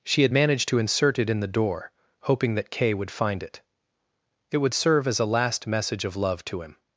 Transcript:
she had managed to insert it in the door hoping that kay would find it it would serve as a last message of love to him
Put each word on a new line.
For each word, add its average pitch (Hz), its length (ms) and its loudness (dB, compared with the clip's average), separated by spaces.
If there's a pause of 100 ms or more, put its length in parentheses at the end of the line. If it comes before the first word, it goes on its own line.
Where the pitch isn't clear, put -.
she - 200 0
had 120 100 4
managed 143 380 2
to 123 80 2
insert 131 420 2
it 110 100 0
in 107 100 0
the 101 80 -2
door 98 440 -2 (300)
hoping 123 340 0
that 104 140 -4
kay 113 240 0
would 98 180 -6
find 101 320 -2
it - 180 -16 (880)
it 151 60 -2
would 135 160 2
serve 151 340 2
as 117 120 0
a 113 60 2
last 117 420 0
message 107 380 -2
of 92 100 -6
love 95 300 -2
to 90 160 -8
him 78 160 -16 (180)